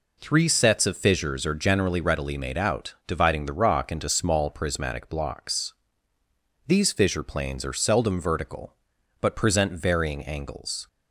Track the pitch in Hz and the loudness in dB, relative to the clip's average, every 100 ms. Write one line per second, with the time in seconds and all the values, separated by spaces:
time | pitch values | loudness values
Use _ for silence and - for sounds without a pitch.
0 | _ _ - 151 165 - 117 104 101 90 | _ _ 2 4 4 4 4 4 0 2
1 | 104 90 76 67 78 76 98 98 95 87 | 2 2 0 -2 -4 0 2 2 2 0
2 | 80 78 71 71 65 71 98 65 - - | 0 0 -2 -4 -4 -2 -2 -2 -8 -18
3 | - 82 82 78 71 73 110 76 - 80 | -10 2 4 4 -4 0 2 2 -2 -6
4 | 85 - 87 78 73 - 78 71 67 58 | -2 -2 2 2 0 -4 -6 -4 -6 -6
5 | - 78 76 - - - - _ _ _ | -8 -6 -4 -6 -8 -6 -6 _ _ _
6 | _ _ _ _ _ _ - 196 196 - | _ _ _ _ _ _ 0 2 2 2
7 | 95 78 71 - 67 67 67 - - 110 | 2 2 -6 -6 -4 -6 -6 -4 2 2
8 | 113 90 85 78 76 - - _ _ _ | 2 0 -2 -2 -4 -10 -14 _ _ _
9 | _ _ 107 - 113 98 98 87 90 87 | _ _ -4 2 2 4 0 0 0 2
10 | 78 71 67 73 65 - - - - _ | 0 -4 -8 -8 -8 -12 -10 -10 -12 _
11 | _ | _